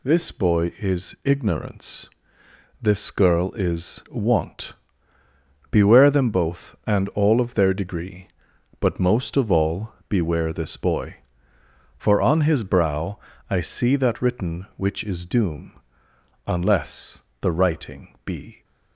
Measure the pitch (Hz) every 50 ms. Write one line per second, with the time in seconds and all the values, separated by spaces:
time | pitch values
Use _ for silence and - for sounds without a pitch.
0 | _ 127 156 175 - - - - 98 90 85 82 85 87 - - 107 98 95 87
1 | - - - _ _ 135 139 139 135 101 85 - - 120 - - - - - -
2 | - - _ _ _ _ _ _ _ _ - _ _ _ _ _ 117 107 104 -
3 | - - - - 98 90 85 85 90 95 - 113 95 87 85 82 85 - - -
4 | - - - 120 101 113 120 92 82 90 - - - - - _ _ _ _ _
5 | _ _ _ _ _ _ _ _ _ _ _ _ _ _ - 107 101 101 113 127
6 | 139 143 139 143 135 117 101 92 85 80 85 - - - - _ _ 117 104 98
7 | 98 101 - 104 101 104 113 123 123 117 - 110 98 95 95 98 98 90 90 82
8 | 85 92 90 92 90 _ _ _ _ _ _ _ _ _ - _ - 92 - -
9 | 92 90 104 120 - - - 143 123 107 95 80 78 80 82 95 110 - _ _
10 | _ _ 104 92 82 80 85 82 82 80 80 - 82 - - - - 92 82 71
11 | 65 69 - - _ _ _ _ _ _ _ _ _ _ _ _ _ _ _ _
12 | - 110 104 98 85 113 147 165 147 151 160 127 107 95 101 90 82 78 73 76
13 | 82 92 104 _ - - - - _ _ 101 92 85 - - - 120 120 139 135
14 | 135 120 110 - 127 123 - - 95 85 82 87 95 - _ - 95 101 - -
15 | - 107 92 85 87 87 - 120 110 87 78 69 - - _ - _ _ _ _
16 | _ _ _ _ _ _ _ _ _ - 92 87 87 101 104 82 - - - -
17 | - - - - _ _ _ _ - 92 82 82 92 90 80 - - - 69 -
18 | 98 - _ _ _ - 90 73 - 113 110 _ _ _ _ _ _ _ _